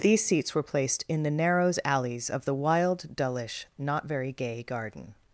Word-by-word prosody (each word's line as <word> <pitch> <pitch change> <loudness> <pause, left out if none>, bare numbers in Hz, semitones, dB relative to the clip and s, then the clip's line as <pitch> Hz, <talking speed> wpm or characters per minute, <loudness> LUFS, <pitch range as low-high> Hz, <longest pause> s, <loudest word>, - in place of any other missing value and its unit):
These 220 +2 +6
seats 165 -10 +2
were 155 - +2
placed 135 -2 0
in 160 -2 0
the 150 - +1
narrows 175 +3 +3
alleys 125 -2 0
of 135 - -4
the 140 - 0
wild, 165 +3 +1
dullish, 125 -5 -3
not 145 +2 -2
very 135 -3 -3
gay 120 -2 -6
garden. 110 - -8
140 Hz, 180 wpm, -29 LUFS, 125-165 Hz, -, These